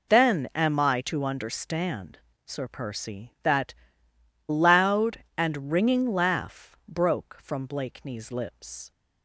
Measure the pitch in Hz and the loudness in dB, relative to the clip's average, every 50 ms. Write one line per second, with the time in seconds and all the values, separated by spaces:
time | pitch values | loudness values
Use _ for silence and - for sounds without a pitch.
0 | _ _ 208 240 262 254 208 156 127 - _ 151 160 156 147 143 143 143 131 123 | _ _ 6 6 6 6 2 0 -2 -4 _ 0 2 2 2 2 2 2 2 0
1 | 127 - 170 147 139 135 135 135 - 113 - - - _ 160 160 180 180 139 104 | -2 -4 -4 -2 -2 -2 -4 -4 -6 -8 -10 -12 -8 _ -4 -4 -4 -4 -6 -6
2 | 92 78 - - _ _ _ _ _ - - - 135 120 - - 123 104 101 - | -10 -12 -16 -20 _ _ _ _ _ -14 -10 -8 -8 -10 -8 -8 -8 -8 -8 -8
3 | - 117 101 98 110 123 _ _ _ 160 143 139 131 - - _ _ _ _ _ | -10 -10 -10 -12 -14 -16 _ _ _ 0 0 0 -2 -6 -12 _ _ _ _ _
4 | _ _ _ _ _ _ _ _ _ - 151 151 165 170 175 180 190 196 202 208 | _ _ _ _ _ _ _ _ _ -4 0 4 6 6 8 8 6 4 2 0
5 | 220 226 - - - _ _ - 165 160 147 147 139 143 160 180 214 247 262 254 | 0 -2 -4 -8 -20 _ _ -2 -2 -2 -2 -6 -6 -2 0 2 2 2 2 2
6 | 254 247 202 180 175 185 180 127 87 101 - - - - - _ _ - 156 170 | 0 0 0 0 0 2 0 -2 -4 -8 -14 -20 -20 -20 -20 _ _ -10 -2 0
7 | 175 175 147 107 - _ - - _ - 151 131 135 127 143 143 135 120 _ - | 2 2 2 0 -4 _ -20 -20 _ -6 -6 -6 -6 -6 -6 -6 -6 -6 _ -12
8 | - 143 123 113 110 - 123 123 117 90 _ _ - - - - - - _ _ | -12 -10 -10 -10 -10 -8 -6 -6 -6 -6 _ _ -18 -18 -16 -16 -18 -20 _ _
9 | _ _ _ _ | _ _ _ _